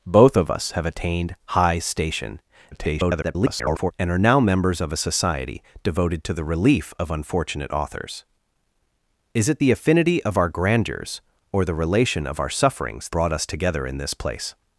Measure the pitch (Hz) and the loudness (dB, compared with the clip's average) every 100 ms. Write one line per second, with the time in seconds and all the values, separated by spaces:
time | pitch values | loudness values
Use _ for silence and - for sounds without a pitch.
0 | - 101 131 101 80 - - - 80 - | 6 8 8 8 0 -4 -4 -4 -4 -4
1 | 87 87 85 85 - 92 87 85 - - | -4 -2 -4 -8 -2 2 2 2 -4 -4
2 | 80 - 57 - _ _ - - 87 78 | -4 -4 -8 -12 _ _ -20 -6 -4 0
3 | 90 87 80 82 101 - 76 78 90 - | 0 0 -2 -2 -2 -2 -4 -2 -4 -2
4 | 87 87 107 139 110 95 92 87 82 76 | -2 2 4 4 4 2 2 0 -4 -4
5 | - - 92 71 64 53 _ - 98 85 | -4 -2 -2 -2 -6 -10 _ -6 -4 0
6 | 87 82 - 82 78 82 117 147 - - | 0 -2 -4 -6 -2 2 4 2 -2 -8
7 | 78 78 73 90 80 76 69 73 73 - | -4 -4 -2 -4 -4 -6 -4 -4 -4 -8
8 | - - _ _ _ _ _ _ _ _ | -12 -14 _ _ _ _ _ _ _ _
9 | _ _ _ 117 107 156 139 113 - 165 | _ _ _ -2 0 2 4 4 4 4
10 | 165 175 107 98 87 85 92 117 90 50 | 4 0 0 0 0 0 2 2 0 -6
11 | - - _ _ _ 98 87 80 82 104 | -10 -14 _ _ _ -2 0 0 2 2
12 | 127 - 69 73 69 - 139 - 64 57 | 2 0 -4 -4 -4 0 0 0 -8 -8
13 | - 85 85 78 - 80 90 76 65 67 | -6 -2 0 -2 -6 -2 -2 -2 -4 -6
14 | 71 - - 53 - - _ | -6 -6 -8 -8 -12 -14 _